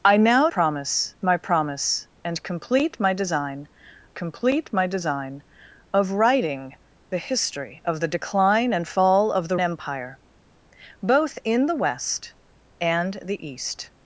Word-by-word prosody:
I 200 +1 +8
now 240 +8 +6
promise 155 - 0
my 180 -1 +3
promise, 155 -6 0 0.2
and 170 -1 -5
complete 255 - -1
my 190 -2 +2
design 145 -6 -3 0.5
complete 250 - -2
my 185 -3 +2
design, 145 -6 -4 0.5
of 195 -1 +3
writing 180 - +1 0.3
the 185 - -3
History 165 - -3
of 165 -1 -2
the 165 - +1
Decline 200 +7 +2
and 170 -1 -1
Fall 190 +3 +4
of 185 -4 -1
the 185 - 0
Empire, 145 -7 -4 0.8
both 275 +8 +2
in 235 +4 +2
the 340 +1 0
West 275 - -2 0.5
and 170 +3 0
the 195 -4 -6
East. 135 -4 -7
180 Hz, 130 wpm, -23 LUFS, 155-210 Hz, 0.8 s, I